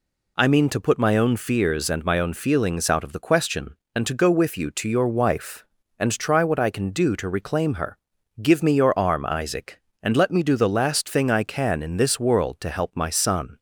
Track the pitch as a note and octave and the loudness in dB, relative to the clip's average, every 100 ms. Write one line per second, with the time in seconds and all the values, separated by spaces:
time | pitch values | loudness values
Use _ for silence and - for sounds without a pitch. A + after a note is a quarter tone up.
0 | _ _ _ - C3 D3 D3 - - B2+ | _ _ _ 0 4 4 2 0 0 2
1 | A2 G#2+ A#2+ A#2 - A#2+ F2+ D#2 D2+ D#2+ | 4 4 2 0 0 0 2 0 -2 -2
2 | E2 F2 F2 E2+ C3 C#3+ G2+ E2+ - D#2+ | 0 0 0 -2 -2 0 0 -2 0 -2
3 | D2+ D2 - D#3+ - - C#2 - _ A#2 | -2 -12 0 0 0 -8 -10 -18 _ -6
4 | A#2 B2+ F3+ E3 E3 - D2+ - A2 A#2 | -4 2 2 4 0 -2 -6 -4 -2 0
5 | B2+ A2+ A#2+ D#2 - - _ _ _ _ | 0 0 0 0 -6 -18 _ _ _ _
6 | A2+ - - D#3 E3 D3 A2+ - G2 G2 | -4 -2 0 0 2 0 -2 -2 -6 0
7 | E3+ G2+ F#2+ F#2+ - D3+ D#3+ F2+ - - | 0 0 -4 -6 -4 -2 -2 -2 -6 -10
8 | _ _ _ - A2+ D#3+ D#3 C#3+ C3 - | _ _ _ -4 2 2 4 4 2 2
9 | F#2 D#2 C#2 D#2+ D#2 - - - _ _ | 0 0 -2 -6 -6 -10 -12 -20 _ _
10 | - A#2 F#3 F3+ D3 B2+ G#2+ G#2+ C#3 D3 | -2 2 2 2 2 2 2 2 -2 -2
11 | - C#3+ C3 A2 G#2+ - C3 D#2+ D#2 F2 | -2 -2 2 0 -2 -2 -2 -2 -4 0
12 | C3 - A#2+ A#2 C#2 B1+ - E2+ F2 - | 0 0 2 2 0 -4 -8 -4 -4 -4
13 | D#2+ - - F#2 C2 D#2 | -4 -2 0 -2 -4 -12